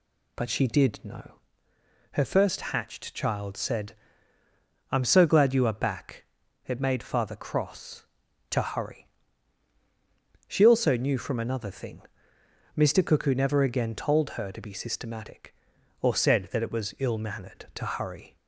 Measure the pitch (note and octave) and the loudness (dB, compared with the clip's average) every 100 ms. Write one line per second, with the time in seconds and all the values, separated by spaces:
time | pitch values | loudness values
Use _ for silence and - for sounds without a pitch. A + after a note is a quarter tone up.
0 | _ _ _ - A#2+ - C3 D3 C3+ - | _ _ _ -8 -6 0 2 4 2 0
1 | G#2 G#2 - - _ _ _ _ _ _ | -12 -12 -14 -20 _ _ _ _ _ _
2 | _ - C3+ F#3+ G3+ - - B2 A2+ - | _ -2 2 4 4 0 -4 -6 -6 -12
3 | - - B2 G#2 G2+ G2 - A#2 G#2 - | -12 -4 -4 -2 -6 -6 -4 -4 -4 -14
4 | _ _ _ _ _ _ _ _ _ C3+ | _ _ _ _ _ _ _ _ _ -2
5 | B2+ F#3+ E3 D#3 C#3 C3 A#2+ G#2+ A2+ F#2 | 4 6 6 6 4 2 0 0 -4 -4
6 | - - _ _ _ _ - B2+ C3+ B2+ | -14 -20 _ _ _ _ -8 -4 -2 -2
7 | - B2 G#2+ - - C3+ G2 - - - | -2 -2 -2 -6 -4 -4 -4 -10 -16 -18
8 | _ _ _ _ _ - G#2+ - G#2+ - | _ _ _ _ _ -2 -2 -4 -8 -12
9 | _ _ _ _ _ _ _ _ _ _ | _ _ _ _ _ _ _ _ _ _
10 | _ _ _ _ _ - G#3+ A3+ - B2 | _ _ _ _ _ 6 8 8 4 2
11 | C3+ C3+ - B2 A#2 C3 A2 - A2 - | 0 -2 -2 -4 -2 -4 -4 -8 -12 -14
12 | - _ _ _ _ _ _ - D3+ - | -20 _ _ _ _ _ _ 2 4 4
13 | F3+ D#3 C#3+ B2+ C3+ C#3+ C#3 A#2+ A2+ A2 | 4 2 2 2 2 2 2 0 -2 -4
14 | - D#3 D3 - G2 F#2+ G2+ F#2+ A2+ - | 0 0 0 -6 -6 -8 -10 -10 -8 -6
15 | A#2 A2+ G#2 - - _ _ _ _ _ | -6 -8 -10 -16 -20 _ _ _ _ _
16 | B2+ A2+ - A#2 F#2 A#2 A2+ A#2 G2+ - | 0 2 2 2 0 -4 -2 -4 -6 -4
17 | C3+ A2 A2 G#2 F#2+ - - - A2+ - | -4 -2 -4 -8 -12 -16 -16 -8 -6 -4
18 | G2+ E2+ - _ | -6 -8 -16 _